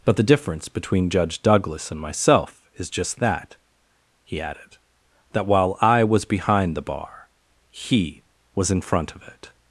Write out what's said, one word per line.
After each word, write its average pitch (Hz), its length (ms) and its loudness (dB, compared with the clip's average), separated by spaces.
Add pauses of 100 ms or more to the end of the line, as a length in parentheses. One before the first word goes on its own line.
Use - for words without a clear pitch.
"But 110 140 2
the 113 80 2
difference 101 460 0
between 90 400 -2
Judge 85 320 0
Douglas 92 500 2
and 78 80 -10
myself - 760 0
is 90 140 -10
just - 300 -6
that," - 380 -2 (640)
he 80 160 -10
added, - 380 -12 (560)
"that 101 120 -2
while 95 360 2
I 117 220 4
was 107 220 2
behind 98 500 0
the 78 60 -6
bar, - 480 -12 (400)
he 90 540 -2 (320)
was 95 160 0
in 92 100 2
front - 340 -4
of - 80 -20
it." - 280 -20 (200)